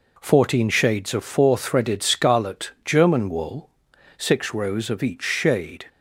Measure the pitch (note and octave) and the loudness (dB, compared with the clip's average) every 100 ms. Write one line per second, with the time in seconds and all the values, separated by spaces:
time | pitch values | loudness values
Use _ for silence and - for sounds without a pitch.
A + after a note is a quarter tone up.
0 | _ _ - D3 B2 B2+ A2 - B2 G#2+ | _ _ 2 4 4 0 0 2 0 0
1 | F#2+ A2+ - - C#3 B2 - C3+ A2+ G2+ | -4 -6 -4 2 4 4 0 -2 0 -4
2 | - - C#3 A#2+ G2 F#2 - _ - D3+ | -2 0 2 2 0 -10 -14 _ 0 4
3 | F3 C#3+ G2 E2 D2+ C3+ - _ _ _ | 4 2 -2 -4 -6 -10 -14 _ _ _
4 | _ _ - C#3+ - G#2+ G2+ G#2 A2+ G#2 | _ _ 0 0 0 -4 -4 -4 -4 -4
5 | C3 E2+ - - E3 A2 D#2+ E2 - _ | -4 -4 -6 -2 0 0 -4 -16 -20 _